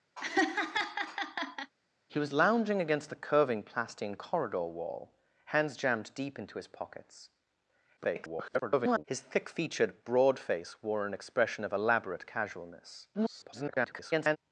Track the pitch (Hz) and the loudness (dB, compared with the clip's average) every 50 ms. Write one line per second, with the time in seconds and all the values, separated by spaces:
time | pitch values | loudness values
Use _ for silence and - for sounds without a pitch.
0 | _ _ _ - - - - 381 330 - - 415 339 - - 427 - - - 403 | _ _ _ -8 -8 0 2 2 2 2 2 -2 -4 0 -2 -2 -2 -2 -4 -6
1 | 370 - - - - - - - 320 - - - 277 - _ _ _ _ _ _ | -6 -6 -6 -8 -8 -6 -4 -6 -6 -6 -6 -10 -12 -12 _ _ _ _ _ _
2 | _ _ - 151 147 143 143 143 165 202 226 240 220 208 208 196 175 156 151 147 | _ _ -2 -2 -2 0 4 4 6 6 6 4 2 2 0 0 2 2 0 0
3 | - - 123 - - - 147 147 151 131 117 107 98 - - 131 117 - - - | 0 -6 -10 -10 -2 4 6 6 6 6 2 -2 -2 -4 -4 -4 -4 -4 -6 -6
4 | 120 104 101 - - - - 170 135 107 107 92 85 85 82 85 82 85 - - | -4 -4 -4 -6 -4 -2 0 0 0 0 -2 -2 -2 -2 -4 -6 -4 -4 -6 -8
5 | - - _ _ _ _ _ _ _ - - 151 151 151 120 - - 131 120 110 | -10 -14 _ _ _ _ _ _ _ 0 2 2 2 2 -2 0 0 2 2 0
6 | 104 - - - 135 139 135 - 104 - - 101 90 - - - 87 - - - | -2 -8 -6 -6 -6 -6 -6 -10 -12 -8 -8 -10 -10 -10 -10 -10 -10 -10 -10 -18
7 | - _ - - - - _ _ _ _ _ _ _ _ _ _ _ _ _ _ | -18 _ -20 -20 -20 -20 _ _ _ _ _ _ _ _ _ _ _ _ _ _
8 | - - 85 85 - 80 - 160 - - - - - 110 143 135 120 247 240 220 | -2 -2 -2 -2 -6 -6 -6 -6 -6 -2 -4 -2 0 2 2 4 4 4 2 2
9 | - - 135 - - - - 196 - - - - 170 143 - - 117 98 - - | 0 -4 -6 -6 -6 -2 -2 -2 -2 -2 -4 -4 -4 -4 2 2 2 2 2 -10
10 | _ - 120 123 131 135 131 - - - 101 82 85 - - _ - 107 107 107 | _ 2 6 8 8 6 6 2 -2 -2 -2 -2 -2 -10 -16 _ -4 -2 0 0
11 | 101 101 98 95 - - _ 123 113 104 - - 107 98 104 98 107 113 117 113 | 0 -2 -4 -8 -10 -2 _ 2 2 2 2 -4 -2 -2 0 2 4 4 4 4
12 | - 98 87 82 - - - 117 107 101 - 90 85 87 82 - _ - - - | 2 -2 -6 -6 -8 -6 -4 -4 -4 -2 -4 -12 -14 -14 -16 -20 _ -20 -20 -20
13 | - _ _ 196 220 - - - - - - 117 143 147 - 135 120 - - - | -20 _ _ -2 -2 -2 -2 -8 -18 -16 -10 -6 -6 -2 0 0 0 0 -2 -14
14 | - - 165 156 143 151 156 - _ _ | -4 -2 -2 2 2 2 0 0 _ _